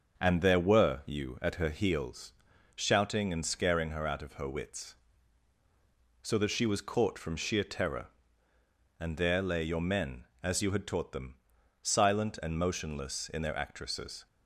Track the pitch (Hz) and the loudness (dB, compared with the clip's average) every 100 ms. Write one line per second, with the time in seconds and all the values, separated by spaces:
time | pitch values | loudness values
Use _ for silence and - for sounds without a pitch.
0 | _ _ 90 90 95 90 90 110 85 65 | _ _ 2 6 6 6 6 6 6 2
1 | - 71 65 64 85 - 80 76 98 76 | -6 -6 -6 -4 -4 -2 -2 0 0 0
2 | 62 - - _ _ _ _ - - 104 | -2 -10 -18 _ _ _ _ -6 4 4
3 | 101 110 101 82 80 - 90 85 80 78 | 4 0 -2 -2 -4 0 2 2 0 -2
4 | 78 69 73 - 69 69 60 - - - | -2 -4 -8 -8 -6 -6 -8 -12 -14 -18
5 | _ _ _ _ _ _ _ _ _ _ | _ _ _ _ _ _ _ _ _ _
6 | _ _ - 110 104 - 117 101 - - | _ _ -2 0 2 2 0 0 -2 0
7 | 107 - - 82 - 107 95 - 90 64 | 0 0 -8 -6 0 0 -2 -2 -2 -2
8 | 62 _ _ _ _ _ _ _ _ _ | -10 _ _ _ _ _ _ _ _ _
9 | 82 78 87 90 95 85 80 82 87 98 | -6 0 2 2 0 -2 -2 -2 0 0
10 | 71 64 - _ 90 90 101 101 - 90 | -2 -8 -18 _ -4 0 0 0 -2 -4
11 | 78 69 65 - _ _ _ _ - - | -4 -8 -10 -16 _ _ _ _ -2 4
12 | 101 104 107 - 82 80 90 90 80 73 | 4 4 -2 -4 -4 0 0 0 -6 -6
13 | 67 - - 80 78 - 71 - - - | -6 -8 -6 -4 -4 -4 -6 -8 -8 -8
14 | - - - _ | -8 -14 -18 _